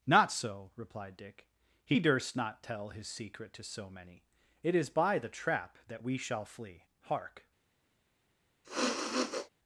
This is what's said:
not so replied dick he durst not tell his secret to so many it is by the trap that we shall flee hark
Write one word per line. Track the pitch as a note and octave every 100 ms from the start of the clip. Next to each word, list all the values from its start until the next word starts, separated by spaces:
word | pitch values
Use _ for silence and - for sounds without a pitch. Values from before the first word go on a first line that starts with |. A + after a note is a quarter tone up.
| -
not | F#3+ G3
so | - A#2 G2 F#2+
replied | - A2+ A2 G2
dick | F#2 G2+ - _ _ _ _
he | - D3+
durst | D#3+ C3 -
not | C3 A2 -
tell | - A2 G#2
his | G#2 G2+
secret | - G#2 - G#2
to | -
so | G#2 - G2
many | F#2+ F2+ F2 _ _ _ _
it | D#3+
is | F3 D3
by | D#3 F3+ F3+
the | A#2
trap | - - C#3+ F2+ - -
that | A2+
we | A#2 C3
shall | - A#2 G#2
flee | - G#2+ E2+ _ _
hark | - C#3 F#2 - _ _ _ _ _ _ _ _ _ _ _ _ - - - A2 G#2 A2+ B3 - - _